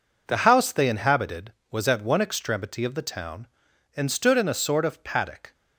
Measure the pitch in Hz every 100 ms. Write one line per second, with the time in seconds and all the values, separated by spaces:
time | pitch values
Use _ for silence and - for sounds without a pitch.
0 | _ _ - 113 220 254 - - 135 110
1 | 139 139 95 87 101 _ _ 110 107 117
2 | 107 165 208 - - 104 - - 123 139
3 | 151 - 85 82 117 _ _ _ _ -
4 | 143 - 247 262 190 120 - 147 160 -
5 | - 123 87 - - _ _